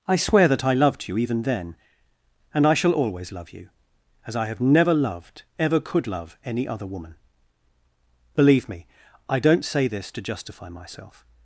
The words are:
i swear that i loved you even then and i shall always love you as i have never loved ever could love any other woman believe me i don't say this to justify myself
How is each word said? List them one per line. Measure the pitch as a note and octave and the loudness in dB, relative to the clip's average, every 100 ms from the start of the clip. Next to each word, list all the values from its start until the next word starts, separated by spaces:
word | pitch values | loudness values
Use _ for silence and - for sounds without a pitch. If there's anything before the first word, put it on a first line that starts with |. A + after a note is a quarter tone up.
| - | 0
i | |
swear | F#3+ - G#3 E3+ | -2 4 4 6
that | C3 | 4
i | C3 | 2
loved | C3 C#3+ - - | 2 2 0 -6
you | G2+ | -4
even | A#2+ A#2 | -2 -2
then | A2+ A2+ E2+ D#2 _ _ _ _ _ _ _ | -2 -4 -6 -14 _ _ _ _ _ _ _
and | D3+ D3+ | 2 2
i | |
shall | D#3 F3 | 4 2
always | D#3 A#2+ F2+ F2+ | 0 -2 -4 -10
love | F#2 E2+ | -12 -14
you | F#2 F2+ _ _ _ _ _ - | -18 -20 _ _ _ _ _ -8
as | |
i | A2+ A2 | -4 -4
have | G#2+ | 0
never | B2 D3+ E3+ | 4 4 4
loved | D#3 B2+ F2 - - _ - | 2 0 -4 -14 -20 _ -4
ever | D#3+ D#3+ | 0 0
could | - F3 A#2+ | 0 -2 -2
love | F2+ E2+ - | -8 -10 -12
any | B2 A#2 C3 | -6 -4 -4
other | A2+ | -6
woman | G2 F#2+ D#2+ D#2+ _ _ _ _ _ _ _ _ _ _ _ | -8 -10 -12 -20 _ _ _ _ _ _ _ _ _ _ _
believe | - C#3+ C3+ - | 4 6 4 0
me | E2+ - _ _ _ - | -14 -16 _ _ _ -6
i | C3 | 0
don't | D3+ F3 | 4 2
say | - D3 B2+ | 0 -2 -2
this | G#2 - | -4 -8
to | - | -10
justify | G2+ G#2+ - - F2 | -8 -10 -12 -16 -16
myself | E2 F2 - G2 _ _ _ | -16 -16 -18 -20 _ _ _